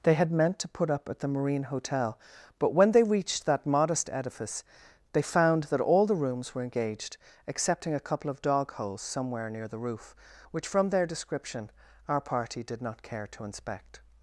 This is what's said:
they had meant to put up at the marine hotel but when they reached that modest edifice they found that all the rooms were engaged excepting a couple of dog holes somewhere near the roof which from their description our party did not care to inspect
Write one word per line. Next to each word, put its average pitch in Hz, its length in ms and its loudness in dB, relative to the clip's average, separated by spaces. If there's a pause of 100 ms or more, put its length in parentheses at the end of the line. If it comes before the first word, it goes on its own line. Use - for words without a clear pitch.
they 160 120 6
had 165 160 2
meant 156 280 2
to - 80 -8
put - 220 -2
up 143 200 -2
at - 100 -8
the 147 80 -4
marine 139 420 -2
hotel 131 480 -2 (400)
but 127 160 2
when 196 180 8
they 233 120 8
reached 208 420 0
that 143 220 0
modest 151 420 2
edifice 127 540 -6 (500)
they 147 80 4
found 165 440 4
that 135 160 0
all 196 260 4
the 208 80 2
rooms 127 400 -4
were 127 80 -4
engaged 113 540 -4 (300)
excepting 165 460 -2
a 139 120 -4
couple 147 260 -2
of 135 100 -8
dog 139 300 2
holes 101 300 -6
somewhere 123 480 -6
near 110 180 -8
the 110 120 -10
roof 117 360 -8 (360)
which 165 160 -6
from 196 240 2
their 180 160 2
description 135 640 -8 (360)
our 143 140 0
party 120 420 -4
did 117 180 -8
not 113 220 -8
care 107 240 -10
to - 160 -14
inspect - 580 -12 (220)